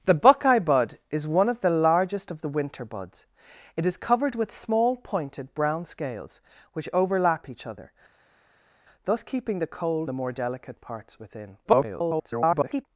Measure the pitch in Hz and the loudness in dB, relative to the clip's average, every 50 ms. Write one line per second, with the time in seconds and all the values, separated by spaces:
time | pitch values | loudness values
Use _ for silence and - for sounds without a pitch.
0 | _ - 180 151 - 247 277 277 - 269 254 233 170 156 139 131 120 107 - _ | _ 2 2 8 8 8 8 8 4 4 4 4 4 4 4 4 4 2 -2 _
1 | _ _ - 156 147 151 156 180 202 233 240 - - 180 165 160 160 160 165 175 | _ _ -6 -4 -2 0 2 2 2 2 0 0 0 2 4 4 4 6 6 4
2 | 190 185 202 196 - - 165 156 - 151 143 151 143 139 - - 123 107 117 101 | 2 0 -2 -6 -6 -8 -8 -6 -6 -4 -2 -2 -4 -4 -6 -10 -10 -8 -8 -8
3 | 95 90 - - - _ _ _ _ - - - - - _ - 165 180 175 - | -8 -10 -12 -20 -20 _ _ _ _ -20 -20 -20 -20 -10 _ -2 -2 -2 -2 -2
4 | - - 240 233 277 277 240 226 226 220 - - - - 220 220 233 247 254 247 | 2 2 2 2 2 -2 -2 -2 -4 -4 -4 -8 -4 0 0 2 2 2 0 -2
5 | _ - - 180 147 139 - - 135 143 _ - 151 151 160 165 175 - - - | _ -6 -4 -4 -4 -4 -8 -10 -12 -10 _ -2 0 0 0 -2 -6 -10 -8 -8
6 | 160 131 120 101 71 - - - _ _ - - - _ _ 156 151 - - 185 | -6 -6 -6 -8 -10 -12 -16 -20 _ _ -20 -20 -20 _ _ -8 -8 -2 0 0
7 | 185 180 196 190 180 175 160 151 - - 120 - - 123 104 95 76 - _ _ | 0 2 0 2 2 2 2 0 -6 -14 -14 -12 -10 -12 -12 -12 -14 -20 _ _
8 | _ _ _ _ _ _ _ _ _ _ _ _ _ _ _ _ _ _ _ _ | _ _ _ _ _ _ _ _ _ _ _ _ _ _ _ _ _ _ _ _
9 | _ - 220 233 - - - 254 - - 202 180 165 - - - 175 165 165 160 | _ -2 -2 -2 -2 -6 -6 -4 -2 -4 -2 -2 -4 -6 -6 -4 -4 -2 -2 -2
10 | 160 156 131 131 127 127 123 135 123 123 127 127 - - 117 _ - - 117 110 | -2 -4 -4 -4 -4 -6 -4 -4 -4 -4 -4 -6 -10 -16 -18 _ -12 -12 -12 -12
11 | 104 - - _ 110 101 - 110 107 98 98 _ _ - 220 208 - 110 95 76 | -12 -16 -18 _ -18 -16 -14 -14 -14 -14 -16 _ _ 2 2 2 2 0 -4 -4
12 | - 165 160 160 _ - - - - 160 170 151 147 - - 277 - _ _ | -4 -2 -2 -4 _ -6 -4 0 2 2 2 2 0 -2 -2 -8 -8 _ _